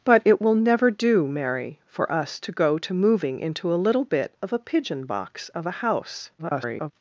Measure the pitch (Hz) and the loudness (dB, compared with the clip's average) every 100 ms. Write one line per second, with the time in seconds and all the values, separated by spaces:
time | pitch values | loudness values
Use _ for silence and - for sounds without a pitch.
0 | - 226 220 208 220 220 226 233 247 208 | 6 6 6 4 4 2 2 4 2 2
1 | 233 214 139 147 131 127 120 151 _ - | 2 4 2 -2 -2 -2 -6 -12 _ -4
2 | - 160 - - - 175 156 156 - 180 | -2 -2 -4 -10 -12 0 2 2 -2 0
3 | 208 220 143 131 160 156 175 175 196 254 | 2 2 0 -4 -6 -4 -2 0 2 0
4 | 269 151 - _ 196 240 - 330 269 139 | 0 -2 -2 _ -6 -6 -2 -4 -2 -8
5 | 131 101 95 - - 170 165 190 233 160 | -6 -6 -6 -14 -12 -8 -8 -4 -2 -2
6 | - - - _ 160 139 120 113 151 _ | -4 -16 -18 _ -6 -4 -4 -6 -10 _